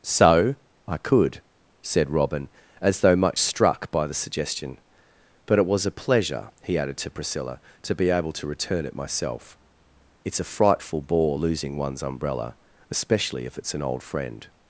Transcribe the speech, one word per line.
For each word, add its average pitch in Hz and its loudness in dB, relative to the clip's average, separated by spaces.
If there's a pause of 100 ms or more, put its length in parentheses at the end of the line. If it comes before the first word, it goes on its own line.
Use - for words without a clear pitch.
"So 90 6 (320)
I 78 -4
could," 92 2 (420)
said 76 0
Robin, 71 -2 (320)
as 98 2
though 92 8
much 92 2
struck - 0
by 78 0
the 73 -8
suggestion. - -6 (680)
"But 107 6
it 98 6
was 98 0
a - -6
pleasure," 92 0 (120)
he 90 -2
added 69 -4
to - -8
Priscilla, 65 -8 (240)
"to - -2
be 90 2
able 82 0
to - -8
return 76 -4
it - -10
myself. 69 -8 (680)
It's - -6
a 87 -6
frightful 98 2
bore 76 0
losing 76 -2
one's 71 -6
umbrella 65 -6 (360)
especially - -2
if 65 -12
it's - -10
an 76 -6
old 64 -4
friend." 62 -8 (220)